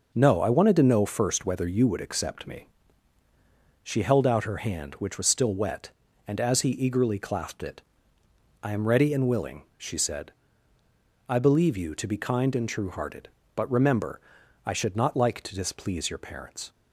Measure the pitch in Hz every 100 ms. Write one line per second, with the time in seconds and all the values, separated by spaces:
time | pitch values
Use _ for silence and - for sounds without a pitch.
0 | _ 117 135 90 101 123 214 170 131 113
1 | 101 - 95 - 98 90 87 98 123 85
2 | - - 71 - - - - _ _ _
3 | _ _ _ _ _ _ _ _ - -
4 | 104 139 127 117 107 98 117 85 71 -
5 | 98 - - - 123 95 101 - - _
6 | _ _ - 104 117 127 139 - 127 127
7 | 123 101 - 98 - - 73 - _ _
8 | _ _ _ _ _ _ 107 104 107 123
9 | 147 139 127 117 69 73 _ _ - 80
10 | - 73 73 _ _ _ _ _ _ _
11 | _ _ - 123 139 147 170 98 82 76
12 | 101 101 - 123 131 127 113 - 98 -
13 | 73 - - _ _ - 110 123 139 120
14 | 80 - _ - _ _ - 95 107 98
15 | 135 143 120 - - 95 92 - - 85
16 | - - - 65 - - - _ _